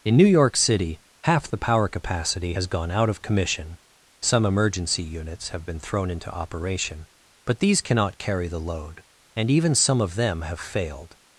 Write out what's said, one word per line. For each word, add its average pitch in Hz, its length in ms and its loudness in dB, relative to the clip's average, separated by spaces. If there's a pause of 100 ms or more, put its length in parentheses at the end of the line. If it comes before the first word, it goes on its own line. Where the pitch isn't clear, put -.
"In 110 140 6
New 180 80 10
York 160 320 6
City 92 420 0 (260)
half 156 220 2
the 107 120 -6
power 113 280 2
capacity 87 680 -4
has 92 160 -2
gone 85 260 -4
out 110 160 2
of 104 140 -4
commission. 85 560 -2 (420)
Some 113 240 2
emergency 95 580 0
units 80 480 -8
have 87 140 -8
been 82 160 -8
thrown 95 300 -2
into 85 200 -6
operation, 85 760 -6 (380)
but 120 160 -2
these 196 200 4
cannot 107 380 0
carry 90 300 -2
the 85 100 -6
load, 80 460 -8 (320)
and 113 120 0
even 160 240 4
some 127 280 2
of 90 160 0
them 98 240 0
have 80 180 -6
failed. 85 560 -6 (240)